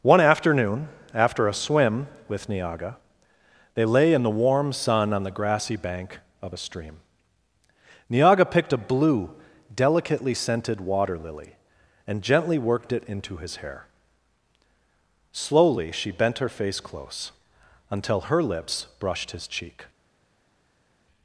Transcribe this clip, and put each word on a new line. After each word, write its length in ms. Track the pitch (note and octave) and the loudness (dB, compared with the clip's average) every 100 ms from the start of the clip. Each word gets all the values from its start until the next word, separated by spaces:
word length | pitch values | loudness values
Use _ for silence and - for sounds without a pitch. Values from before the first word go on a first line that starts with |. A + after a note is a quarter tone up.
One 180 | - F3+ | 8 8
afternoon, 680 | D3+ D#3 E3+ C#3+ G#2+ A2 D#3 - - | 8 6 4 2 2 -2 -8 -16 -8
after 340 | A2+ A#2 - G#2 | 2 2 4 0
a 60 | |
swim 540 | G#2 - D3 B2 A2+ C#3 - - | 0 0 4 4 2 -6 -14 -10
with 200 | G#2 - | -8 -6
Niaga, 480 | G2 F2+ E2 F2 - _ _ _ _ _ _ _ | -4 -4 -6 -10 -12 _ _ _ _ _ _ _
they 100 | - | -2
lay 280 | A2+ B2 D#3+ | 2 4 4
in 100 | D3+ | 4
the 80 | A#2 | 2
warm 420 | G#2+ B2 C#3 C#3+ | 2 2 2 -2
sun 400 | C3 - A2 G#2 | -4 0 2 2
on 80 | G2+ | -2
the 160 | G2 F#2 | -4 -6
grassy 380 | G#2 G#2+ - | -2 -2 -4
bank 420 | G#2+ F2+ F2+ F#2 - _ _ | -6 -6 -8 -12 -18 _ _
of 140 | F#2+ | -14
a 40 | F2+ | -12
stream. 380 | - F#2 D#2 D#2 _ _ _ _ _ _ _ _ _ - _ | -14 -14 -14 -18 _ _ _ _ _ _ _ _ _ -20 _
Niaga 400 | A#2+ E3 G3 F3+ | 4 6 6 4
picked 220 | F3 E3 | 2 2
a 60 | B2+ | -4
blue, 520 | G2+ C3 D#3 B2 F2 - - _ _ G#2+ | 0 2 2 2 -2 -12 -20 _ _ 0
delicately 580 | C3 E3 - D3+ B2+ | 2 2 0 -2 -2
scented 460 | A#2+ - A#2 A2+ G#2 | -4 -2 -2 -2 -6
water 380 | F#2 G2 G2 E2+ | -2 -2 0 -4
lily, 380 | D#2+ D2+ D#2+ _ _ _ _ _ - | -10 -14 -16 _ _ _ _ _ -8
and 140 | G#2 | -8
gently 360 | G#2 D3 E3+ D#3 | 2 0 2 -2
worked 360 | A2+ A#2+ - | 0 -2 -2
it 100 | A#2+ - | -8 -6
into 280 | G2+ - F2+ | -12 -10 -12
his 220 | D#2+ - | -12 -12
hair. 300 | D2 C2+ - _ _ _ _ _ _ _ _ _ _ _ _ _ _ | -14 -14 -20 _ _ _ _ _ _ _ _ _ _ _ _ _ _
Slowly 580 | - - D3 F3 G#2 D#2+ | -12 2 4 6 2 -4
she 200 | - G#2+ | -6 -8
bent 260 | - A2+ A#2 | 0 0 0
her 100 | B2 | -6
face 320 | - G2+ F#2+ | -4 -6 -6
close 520 | - D#2 C2+ - - _ _ _ _ _ _ | -10 -16 -14 -14 -14 _ _ _ _ _ _
until 320 | G2+ - G2+ | -8 -2 -2
her 200 | - D#3+ | 0 -2
lips 440 | C#3+ E2 D#2+ - - _ | 0 -6 -6 -10 -10 _
brushed 320 | G2 E2+ - | -6 -6 -8
his 160 | F#2 - | -12 -12
cheek. 360 | - F2 - - _ _ _ _ _ _ _ _ _ _ _ _ _ | -12 -12 -18 -20 _ _ _ _ _ _ _ _ _ _ _ _ _